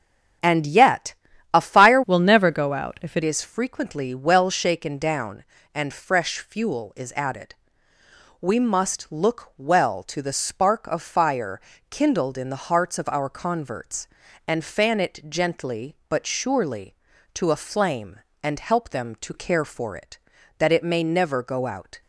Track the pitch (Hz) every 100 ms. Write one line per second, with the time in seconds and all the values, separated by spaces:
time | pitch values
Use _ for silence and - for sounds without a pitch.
0 | _ _ _ _ 175 165 147 170 254 127
1 | - - _ - _ 165 - 202 208 262
2 | 254 180 180 220 180 156 143 139 - -
3 | 165 175 156 147 - - 254 - 254 143
4 | 131 127 139 185 185 - 175 165 156 143
5 | 156 151 110 104 _ _ _ 147 143 -
6 | - 185 156 - - 208 226 123 104 -
7 | 127 127 143 110 - - _ _ _ _
8 | _ - _ _ 175 233 240 185 185 -
9 | - 156 202 240 - - 135 175 131 95
10 | - 151 139 - - - 190 226 - 170
11 | - 180 160 131 104 98 _ - _ -
12 | 294 208 135 131 131 135 - 170 175 -
13 | 156 143 135 - 175 170 135 104 - -
14 | - _ - - - 160 151 - 220 214
15 | 180 - 156 160 175 165 131 113 131 _
16 | _ 151 - - 254 269 160 110 95 _
17 | _ _ _ - 175 147 - 208 190 127
18 | 101 95 _ _ 147 143 - 233 233 135
19 | 120 110 - - - 170 147 - 117 87
20 | - - _ _ _ _ 156 165 170 170
21 | 160 170 175 131 120 131 127 98 - -